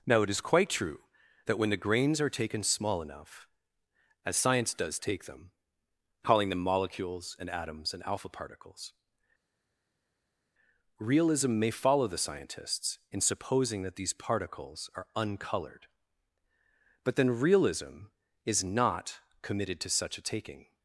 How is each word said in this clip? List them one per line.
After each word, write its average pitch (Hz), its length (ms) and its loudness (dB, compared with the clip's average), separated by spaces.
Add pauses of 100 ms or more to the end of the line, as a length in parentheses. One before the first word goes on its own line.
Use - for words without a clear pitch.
Now 113 180 6
it 101 80 2
is 101 100 0
quite 185 280 4
true 80 300 -4 (480)
that 107 120 0
when 107 120 4
the 95 120 0
grains 135 380 2
are 143 100 0
taken 110 320 -4
small 104 400 0
enough, 73 460 -16 (760)
as 92 120 -2
science 127 360 4
does 82 260 -4
take - 260 -4
them 69 260 -16 (720)
(calling 104 280 4
them 90 100 0
molecules 90 760 -2
and 90 140 -8
atoms 80 420 -6
and 90 120 -12
alpha 95 240 -4
particles), - 640 -14 (2000)
realism 139 580 4
may 110 140 2
follow 135 340 4
the 87 160 -4
scientists - 760 -8 (100)
in 98 100 -6
supposing 117 600 0
that 95 140 -6
these 95 180 -4
particles 82 800 -6
are 92 220 -10
uncolored; 101 720 -4 (1120)
but - 140 0
then 123 260 4
realism 101 720 2 (320)
is 98 160 0
not 95 560 0 (240)
committed 98 400 -2
to - 80 -8
such - 300 -2
a - 40 -14
taking. 71 440 -8 (180)